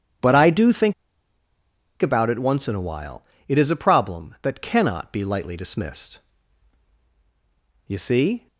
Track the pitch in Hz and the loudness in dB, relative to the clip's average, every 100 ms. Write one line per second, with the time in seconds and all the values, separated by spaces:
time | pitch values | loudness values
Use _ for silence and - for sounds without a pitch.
0 | _ _ 123 139 165 170 233 - 214 - | _ _ 4 6 6 6 2 4 0 -2
1 | _ _ _ _ _ _ _ _ _ _ | _ _ _ _ _ _ _ _ _ _
2 | 151 123 113 117 131 139 135 101 90 76 | 0 0 0 -2 -2 -2 -4 -4 -6 -8
3 | 73 62 _ _ - 139 143 160 - 156 | -12 -14 _ _ -2 0 2 0 2 2
4 | 101 85 82 - 139 - - 233 175 87 | 2 -10 -14 -8 -8 -6 -2 0 0 -2
5 | - 104 98 101 85 87 - - 80 - | -6 -6 -4 -4 -6 -10 -8 -6 -8 -10
6 | - - _ _ _ _ _ _ _ _ | -20 -20 _ _ _ _ _ _ _ _
7 | _ _ _ _ _ _ _ _ _ 98 | _ _ _ _ _ _ _ _ _ -8
8 | - 123 156 240 _ | 0 0 0 -2 _